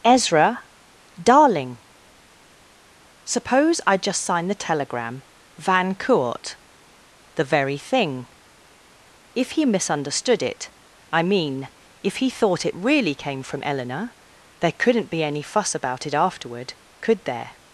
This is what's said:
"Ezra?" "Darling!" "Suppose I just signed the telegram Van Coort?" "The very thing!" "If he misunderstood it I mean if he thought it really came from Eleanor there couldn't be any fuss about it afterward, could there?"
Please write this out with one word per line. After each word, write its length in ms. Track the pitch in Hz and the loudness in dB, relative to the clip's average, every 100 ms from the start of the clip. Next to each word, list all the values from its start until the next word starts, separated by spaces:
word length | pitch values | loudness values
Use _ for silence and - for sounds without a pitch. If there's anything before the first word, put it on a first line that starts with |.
"Ezra?" 640 | 226 254 - 160 175 240 - - - - - - | 6 6 6 4 4 2 -14 -20 -20 -20 -20 0
"Darling!" 560 | 190 269 294 165 127 120 - - - - - - - - - - - - - - | 6 8 8 4 -4 -12 -20 -20 -20 -20 -20 -20 -20 -20 -20 -20 -20 -20 -20 -20
"Suppose 560 | - 247 - 254 311 330 | -6 -6 0 2 4 2
I 120 | - 196 | 2 0
just 260 | 202 - | 0 -4
signed 260 | - 175 175 | -2 -2 -2
the 60 | |
telegram 680 | 202 - 156 135 120 117 127 - - - - | -4 -2 -2 -2 -6 -6 -10 -16 -20 -20 -8
Van 360 | 156 185 185 | 0 2 0
Coort?" 640 | 190 - 214 123 - - - - - - - - _ - | -4 2 2 2 -4 -12 -16 -20 -20 -20 -20 -20 _ -12
"The 80 | - | -6
very 340 | 139 151 139 139 | 0 0 0 -4
thing!" 480 | - 262 175 127 123 - - - - - - - - - - | -2 0 0 -4 -12 -20 -20 -20 -20 -20 -20 -20 -20 -20 -10
"If 160 | 233 254 | -6 -4
he 140 | - | 0
misunderstood 760 | 294 196 - 151 139 - - 233 | 0 0 0 -4 -2 -4 0 0
it 300 | 127 - - - - - - | -2 -6 -16 -18 -20 -20 -4
I 80 | 160 | -2
mean 480 | 170 196 151 135 135 - - - | 2 0 0 -6 -10 -18 -20 -8
if 160 | 196 - | -6 -2
he 120 | 262 | -4
thought 360 | - 220 175 | 0 0 0
it 100 | - | -4
really 380 | - 220 302 185 | -4 0 2 0
came 300 | 139 147 135 | -4 -8 -8
from 180 | 131 147 | -8 -8
Eleanor 520 | 143 139 123 135 240 - - - - - | -6 -6 -6 -8 -10 -12 -20 -20 -20 -2
there 100 | 170 | -2
couldn't 380 | - 233 240 175 | 2 2 2 -2
be 140 | 165 | -4
any 180 | 151 147 | -2 -4
fuss 340 | 147 208 208 | -2 -2 -2
about 300 | 151 131 127 | -4 -6 -6
it 80 | 151 | -2
afterward, 640 | 143 180 - 123 120 127 - - - | 0 0 -2 -12 -12 -14 -18 -20 -8
could 240 | - 220 | -2 -2
there?" 340 | - 120 117 - - | -2 -8 -10 -18 -20